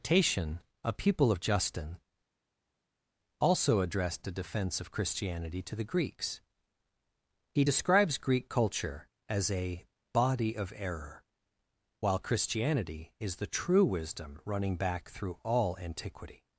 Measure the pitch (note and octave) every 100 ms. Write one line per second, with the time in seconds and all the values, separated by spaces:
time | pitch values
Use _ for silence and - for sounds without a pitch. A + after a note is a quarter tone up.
0 | - F#3 F3 - D#2+ D#2+ _ _ A#2 -
1 | G3+ G3 B2+ F#2 - G2+ - - D#2 F2
2 | _ _ _ _ _ _ _ _ _ _
3 | _ _ _ _ D3 F3+ - G#2+ F#2 G2
4 | F2+ - - F2+ F2 A2 F#2 - - -
5 | F#2+ - F#2+ E2+ E2 F2+ - G#2+ A2 F3+
6 | C3+ - - - _ _ _ _ _ _
7 | _ _ _ _ _ - C#3+ - - F#3+
8 | G3 C3+ - B2+ - - G#2+ - - C#2+
9 | - _ _ G#2 F#2+ F#2 F2+ F2 - _
10 | _ A#2+ C3 B2+ A2+ A2+ F#2+ G#2+ F#2+ E2
11 | D2+ - _ _ _ _ _ _ _ _
12 | G2+ F#2+ - A2 - A2+ B2+ D3 F2 D#2
13 | D#2+ _ G#2+ F2 G#2 - - F#3 E3+ F2+
14 | D#2+ - D2 D2 - G2+ G2 F2 F#2 F2
15 | - - G2 E2+ A2+ B2 G2 F2 F2 D#2+
16 | G2+ - F2 - _